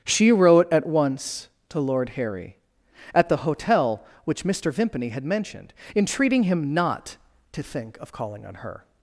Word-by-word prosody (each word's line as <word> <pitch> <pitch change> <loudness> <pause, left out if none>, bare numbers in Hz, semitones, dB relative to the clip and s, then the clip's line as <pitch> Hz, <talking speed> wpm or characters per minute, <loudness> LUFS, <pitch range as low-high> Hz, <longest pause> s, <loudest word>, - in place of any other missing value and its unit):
She 220 +2 +5
wrote 175 -5 +7
at 155 -1 +3
once 145 -4 -2 0.2
to 160 - -5
Lord 130 -3 -1
Harry, 110 -9 -8 0.6
at 170 0 +4
the 160 - +3
hotel 150 - 0 0.2
which 155 +3 -4
Mister 180 -4 -1
Vimpany 205 - -3
had 135 +4 -9
mentioned, 205 +4 -5 0.2
entreating 255 +5 +2
him 170 -7 -1
not 170 0 -2 0.4
to - - -8
think 110 0 -10
of - - -16
calling 105 -3 -10
on - - -16
her. - - -14
160 Hz, 160 wpm, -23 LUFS, 130-190 Hz, 0.6 s, wrote